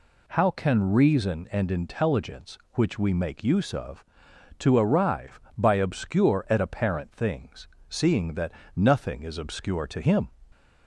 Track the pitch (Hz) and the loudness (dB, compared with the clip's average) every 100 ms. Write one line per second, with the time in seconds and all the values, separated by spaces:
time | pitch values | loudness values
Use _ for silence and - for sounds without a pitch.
0 | _ _ _ - 185 - 151 117 95 110 | _ _ _ 0 0 0 0 2 2 4
1 | 143 147 98 80 87 101 92 90 85 - | 4 4 0 -4 -4 -4 -2 -2 -4 -2
2 | 160 127 - 67 - - _ - 110 - | 0 0 -4 -14 -18 -20 _ -2 -2 0
3 | 101 90 85 69 107 196 - 73 62 69 | 0 0 -2 -2 0 0 -2 -8 -10 -16
4 | _ _ - - - - 139 123 107 156 | _ _ -20 -20 -20 -2 4 4 4 2
5 | 185 76 64 - - - 110 101 95 - | 2 -2 -8 -20 -16 0 2 2 0 -4
6 | - 180 185 95 - 110 92 - 110 82 | -4 2 2 2 0 0 0 -2 -2 -2
7 | 139 - 113 69 - - - _ - - | -8 -4 -4 -4 -12 -20 -20 _ -14 -2
8 | 160 135 82 78 80 - - - 107 143 | 2 2 0 -4 -8 -8 -10 0 2 2
9 | - 73 80 80 76 - - 87 73 - | -2 -8 -8 -8 -10 -8 -6 -4 -6 -2
10 | 107 202 - - - _ _ _ | 0 0 -2 -12 -20 _ _ _